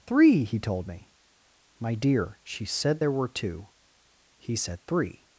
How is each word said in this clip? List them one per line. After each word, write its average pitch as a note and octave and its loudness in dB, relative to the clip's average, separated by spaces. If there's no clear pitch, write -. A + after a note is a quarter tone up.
"Three, C4 6
he A2 -2
told F#2 -4
me." E2+ -16
"My A#2 -4
dear, A#2 0
she - -10
said D3+ -2
there D3+ 0
were C3+ -2
two." F#2+ -8
"He - -6
said F2 -6
three." E3 -4